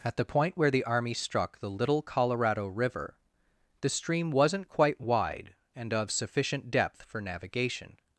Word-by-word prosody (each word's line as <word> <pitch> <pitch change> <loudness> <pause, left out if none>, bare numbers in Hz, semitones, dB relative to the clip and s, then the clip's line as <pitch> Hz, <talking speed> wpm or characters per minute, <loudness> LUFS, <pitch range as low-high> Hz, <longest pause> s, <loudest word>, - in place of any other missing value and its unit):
At 120 - -4
the 125 - +1
point 155 +6 +1
where 150 -3 +5
the 130 -1 +3
army 120 0 0
struck 120 -5 -2
the 105 - -6
Little 120 +10 +1
Colorado 120 -7 +1
River, 115 +6 -3 0.7
the 140 - +1
stream 165 +3 -1
wasn't 155 +8 +3
quite 150 -5 +3
wide 120 -1 -1 0.2
and 115 -1 -9
of 110 -2 0
sufficient 140 -1 -1
depth - - +1
for 110 - -8
navigation. 100 +6 -4
125 Hz, 160 wpm, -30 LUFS, 115-145 Hz, 0.7 s, where